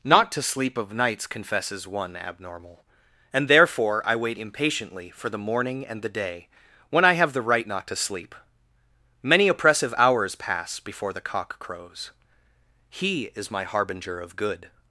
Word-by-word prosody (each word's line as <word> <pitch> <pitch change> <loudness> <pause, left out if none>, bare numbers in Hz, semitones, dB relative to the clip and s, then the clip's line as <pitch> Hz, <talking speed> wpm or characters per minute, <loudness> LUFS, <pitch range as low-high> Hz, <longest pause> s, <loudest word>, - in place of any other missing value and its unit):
Not - - +6
to - - -4
sleep 130 -2 -2
of 105 -2 -7
nights 115 -2 -1
confesses 100 -1 -5
one 95 -2 -7
abnormal; 85 -1 -14 0.5
and 135 +2 0
therefore 125 -9 +6
I 115 - +2
wait 115 0 -3
impatiently 110 -6 -4
for - - -7
the 110 - -7
morning 125 +5 -3
and 110 -3 -11
the - - -5
day, 85 0 -7 0.4
when 170 +4 +5
I 180 - +9
have 170 -4 +3
the 130 - -2
right 120 -1 +1
not 95 -3 -6
to - - -8
sleep. - - -4 0.9
Many 165 +10 +6
oppressive 155 -8 +4
hours 125 +1 +4
pass - - -5
before - - -8
the - - -10
cock - - -7
crows. 90 +1 -12 0.8
He 185 -1 -3
is 105 - -9
my 95 -1 -4
harbinger 95 -3 -4
of 85 0 -14
good. 105 - -6
110 Hz, 165 wpm, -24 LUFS, 95-135 Hz, 0.9 s, I